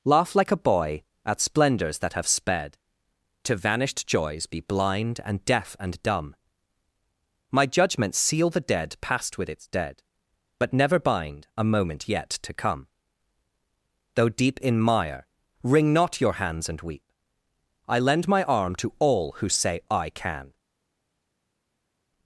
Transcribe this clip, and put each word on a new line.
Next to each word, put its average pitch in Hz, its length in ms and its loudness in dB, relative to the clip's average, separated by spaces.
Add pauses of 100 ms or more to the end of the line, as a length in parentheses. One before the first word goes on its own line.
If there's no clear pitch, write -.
Laugh 151 300 4
like 196 160 4
a 196 80 2
boy 80 460 0 (240)
at 104 120 -2
splendors 117 600 2
that - 140 -4
have 87 120 -4
sped, 78 500 -2 (680)
To 123 120 0
vanished 113 520 -2
joys 78 400 -2
be 82 120 -8
blind 98 640 -2
and 101 220 -6
deaf 120 340 0
and 90 220 -8
dumb; 82 320 -2 (1160)
My 139 160 4
judgments 135 500 0
seal 160 320 2
the 165 160 -2
dead 80 360 -2
past - 360 -4
with 90 100 -4
its 78 200 -14
dead, 78 340 -4 (560)
But - 160 0
never 143 240 4
bind 82 480 -2 (100)
a 113 80 0
moment 101 460 0
yet 95 200 -2 (120)
to - 100 -12
come. 78 360 -4 (1300)
Though 117 140 4
deep 131 300 0
in 120 220 0
mire, 90 460 0 (340)
wring 151 320 4
not 170 280 2
your 110 120 2
hands 80 340 -4
and 80 140 -8
weep; 80 220 -10 (840)
I 120 120 0
lend 147 280 2
my 196 180 2
arm 98 320 0
to - 200 -6
all 107 360 2
who 101 160 -4
say 87 320 -2 (100)
"I 85 180 0
can!" 69 440 -10 (1700)